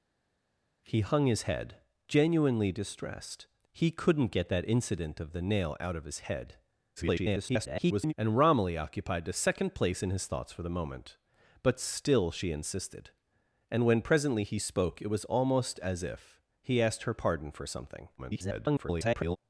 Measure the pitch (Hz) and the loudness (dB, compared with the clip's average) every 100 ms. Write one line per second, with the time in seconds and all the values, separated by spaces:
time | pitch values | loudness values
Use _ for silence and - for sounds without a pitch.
0 | _ _ _ _ _ _ _ _ - 113 | _ _ _ _ _ _ _ _ -2 0
1 | 101 151 135 107 - 67 58 - _ _ | 2 4 4 2 0 -4 -6 -14 _ _
2 | - 147 160 165 143 117 101 90 101 - | 2 4 6 4 4 4 2 0 -6 -8
3 | - 98 - - - _ _ - 165 - | -10 -10 -14 -16 -18 _ _ 0 0 2
4 | - 151 113 92 87 90 85 120 - 87 | 2 2 2 0 0 0 2 0 0 -4
5 | 78 - 80 87 90 107 80 - 90 82 | -4 -6 -8 -4 0 0 0 -2 -4 -6
6 | 73 - - 76 58 - _ _ _ - | -8 -12 -6 -6 -6 -18 _ _ _ -6
7 | - 85 110 101 - 120 - - 175 196 | 0 0 2 -2 0 -4 -2 -2 0 0
8 | 156 - 110 110 160 139 90 82 76 - | -2 0 0 4 4 4 2 -2 -4 -6
9 | - 87 82 - - - 185 - 98 90 | -4 -4 -2 -2 -2 0 -4 0 0 0
10 | 95 92 - 69 60 - 85 87 76 65 | -2 -2 -4 -6 -6 -8 -4 -4 -4 -8
11 | - - _ _ _ _ 131 123 - - | -14 -20 _ _ _ _ 0 0 -6 -4
12 | - 127 85 - 92 76 76 95 - - | 4 4 4 -2 -4 -4 -4 -6 -8 -12
13 | - _ _ _ _ _ _ 113 117 113 | -18 _ _ _ _ _ _ 2 4 4
14 | - 160 143 110 101 104 - - 90 - | 4 2 4 0 0 -2 -2 0 0 -2
15 | 101 104 - 120 131 131 127 - 92 90 | -2 -2 0 0 4 2 0 -4 -4 -4
16 | 85 57 - _ _ _ - 123 113 - | -4 -8 -14 _ _ _ 0 4 4 0
17 | - 113 104 82 73 - 69 64 65 - | -6 0 0 0 -4 -10 -8 -8 -10 -14
18 | - - 64 104 95 110 131 147 - 85 | -16 -14 -8 -6 -4 -4 -2 -2 0 -2
19 | 110 117 85 87 | 0 0 -2 -2